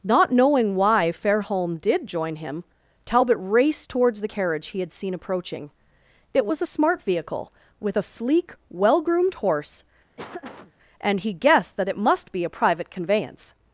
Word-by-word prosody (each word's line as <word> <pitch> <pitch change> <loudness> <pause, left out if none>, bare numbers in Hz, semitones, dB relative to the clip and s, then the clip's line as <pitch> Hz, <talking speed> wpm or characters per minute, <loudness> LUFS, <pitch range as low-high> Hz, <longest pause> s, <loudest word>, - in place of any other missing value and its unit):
Not 255 - +3
knowing 250 -5 +3
why 195 -3 +3
Fairholme 200 -3 -2
did 295 - -1
join 160 -4 -6
him, 155 +1 -10 0.4
Talbot 240 0 +2
raced 240 +11 +1
towards 245 -4 0
the 215 - -4
carriage 180 -8 -4
he 195 - -7
had 180 -4 -6
seen 190 0 +2
approaching. 180 -4 -7 0.6
It - - +3
was 320 - -2
a 355 - 0
smart 325 +1 +2
vehicle, 175 -5 -5 0.3
with 210 -1 -4
a - - +1
sleek, 300 - +3 0.2
well 210 - +2
groomed 350 +3 0
horse, - - -1 1.2
and 200 -2 -1
he 220 -1 -5
guessed 285 - +4
that 195 -1 -2
it 195 - -4
must 305 - +1
be 180 -2 -4
a 170 - -4
private 175 +2 -1
conveyance. 195 +3 -1
205 Hz, 160 wpm, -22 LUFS, 180-255 Hz, 1.2 s, guessed